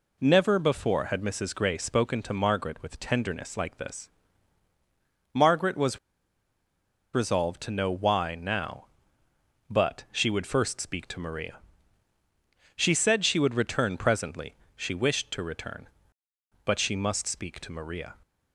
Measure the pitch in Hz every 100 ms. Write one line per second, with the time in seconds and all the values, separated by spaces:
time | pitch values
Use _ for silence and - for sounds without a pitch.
0 | _ _ 131 185 190 196 156 139 117 87
1 | - 98 104 - 95 - 98 80 - 120
2 | 120 117 - 101 104 104 80 78 - -
3 | - 123 107 82 - - 82 - - -
4 | - _ _ _ _ _ _ _ _ _
5 | _ _ _ 127 151 170 185 160 139 -
6 | _ _ _ _ _ _ _ _ _ _
7 | _ 127 - 95 85 87 - 101 95 92
8 | 101 101 85 85 90 107 80 65 - _
9 | _ _ _ _ _ _ _ 107 90 -
10 | - - 120 101 87 135 117 - - 90
11 | - - 85 80 85 - - _ _ _
12 | _ _ _ _ _ _ _ - - 160
13 | 214 220 175 170 139 120 113 - 117 90
14 | - 110 - 82 73 - _ - - 90
15 | 131 139 - - 82 78 - - - _
16 | _ _ _ _ _ _ - - - 98
17 | 101 104 - - 87 - - 82 80 87
18 | 62 - _ _ _